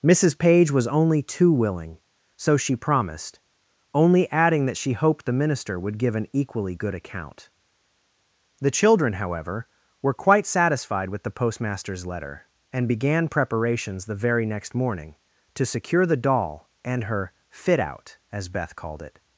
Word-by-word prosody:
Missus 175 +1 +6
Page 170 +1 +6
was 130 -4 +2
only 155 +3 +3
too 175 +5 +3
willing, 90 - -2 0.4
so 150 -1 +2
she 135 0 0
promised, 120 - -2 0.5
only 175 +4 +5
adding 160 -2 +4
that 130 - -3
she 130 - -2
hoped 155 +3 +1
the 125 - -1
minister 130 -8 -2
would 105 +3 -6
give 120 -2 0
an 110 -1 -3
equally 130 -9 -3
good 100 +2 -5
account. 90 - -13 1.1
The 140 0 +2
children, 180 - +4
however, 95 +3 -6 0.3
were 140 0 +1
quite 200 +8 +5
satisfied 140 - 0
with 105 +2 -9
the - - -6
postmaster's 105 -6 -5
letter 75 -6 -11 0.2
and 125 -2 -2
began 140 +8 +1
preparations 115 -8 -2
the 105 -1 -7
very 120 +2 0
next 105 -1 -7
morning 95 -12 -4 0.4
to - - -1
secure 180 +2 +1
the 160 -4 +1
doll 120 - -1 0.2
and 125 -2 -3
her 100 -4 -5 0.2
"fit - - 0
out" - - -9
as 100 -3 -8
Beth 90 - -8
called 75 -3 -12
it. - - -16
120 Hz, 160 wpm, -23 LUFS, 100-150 Hz, 1.1 s, Missus